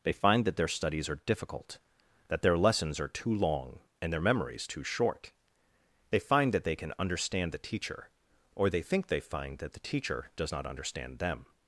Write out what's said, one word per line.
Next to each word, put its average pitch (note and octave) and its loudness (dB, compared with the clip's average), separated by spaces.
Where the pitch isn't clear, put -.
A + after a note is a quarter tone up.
They F2 0
find G#2 6
that F#2 2
their E2 2
studies D#2 -2
are D2+ -4
difficult; - -4
that E2 -2
their F2 6
lessons E2+ 4
are D2 -2
too - -2
long D2+ 0
and E2 -2
their D#2+ 0
memories E2 0
too - -10
short. - -2
They G#2 4
find C#3 4
that F2+ 2
they E2 0
can D#2 -8
understand F2+ 0
the - -8
teacher, - -8
or G2 4
they E2+ 2
think F#3 -2
they D#2 2
find C#2 -6
that C#2 -8
the - -16
teacher - -4
does D#2+ -4
not C#2 -4
understand C2 -8
them. D2+ -2